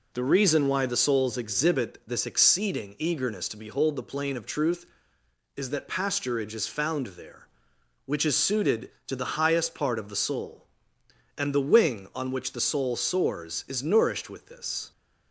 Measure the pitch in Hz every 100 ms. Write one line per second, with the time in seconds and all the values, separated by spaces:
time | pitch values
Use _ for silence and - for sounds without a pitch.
0 | _ - 127 185 202 151 139 135 131 120
1 | - 139 131 123 107 - 170 143 113 -
2 | - 120 120 - - 180 214 139 101 101
3 | 160 160 127 98 - 107 107 120 156 139
4 | 117 139 143 131 104 - 156 175 - _
5 | _ _ _ _ _ - 127 139 - -
6 | 196 - 127 117 107 110 - - 151 151
7 | 117 87 80 - - _ _ _ _ _
8 | - 143 156 - - 214 165 113 117 _
9 | - 123 123 - 160 165 160 - 139 113
10 | 101 101 - 135 90 - _ _ _ _
11 | _ _ _ - 143 139 139 220 170 107
12 | 95 127 131 131 - 123 - 143 131 117
13 | - 185 147 95 82 - - 127 143 214
14 | 143 101 - 95 - - - - - _
15 | _ _ _